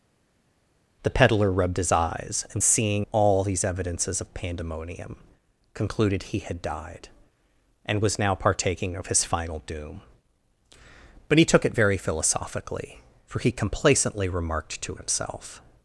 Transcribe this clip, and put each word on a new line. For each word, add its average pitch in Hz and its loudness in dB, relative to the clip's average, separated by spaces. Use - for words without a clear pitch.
The 113 0
peddler 107 6
rubbed 92 2
his 90 0
eyes, - 0
and 104 -2
seeing 104 2
all 104 4
these 98 0
evidences 90 -2
of - -10
pandemonium, 85 -8
concluded 101 0
he - -6
had 85 -8
died, 80 -10
and 104 0
was 104 0
now 101 2
partaking 92 0
of 92 -10
his - 0
final 85 -4
doom. 80 -12
But 151 6
he 165 8
took - 4
it 123 0
very 101 4
philosophically, - -4
for - -6
he 127 4
complacently 104 0
remarked 82 -4
to 87 -8
himself. - -8